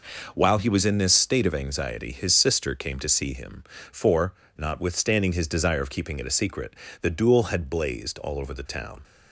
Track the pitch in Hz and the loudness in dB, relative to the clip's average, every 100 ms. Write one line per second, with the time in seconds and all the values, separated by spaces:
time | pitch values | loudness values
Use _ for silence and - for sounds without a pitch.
0 | - - - - 95 104 110 101 101 101 | -14 -14 -10 2 4 6 4 4 4 2
1 | 92 - - 131 95 76 69 71 67 57 | 4 4 4 2 2 0 -4 -4 -4 -6
2 | 57 60 87 - 139 - - 65 - 65 | -10 -6 0 4 4 2 -2 -4 -6 -4
3 | - - 67 64 50 - - - - - | -2 0 -2 -8 -12 -16 -18 -20 -18 0
4 | 113 82 90 - _ - 78 76 90 - | 4 4 2 -4 _ -8 -6 -2 -2 0
5 | - 107 95 87 80 101 90 76 67 - | 0 2 2 0 -2 0 2 0 -2 -6
6 | 78 71 64 - 101 - 57 - - - | -6 -8 -4 -2 -2 -4 -10 -14 -20 -4
7 | 101 80 117 120 101 90 73 82 73 58 | -4 2 6 6 4 -2 -2 -2 -2 -4
8 | 53 - - 69 69 67 67 - - - | -8 -8 -6 -6 -6 -8 -8 -10 -10 -14
9 | - _ _ | -20 _ _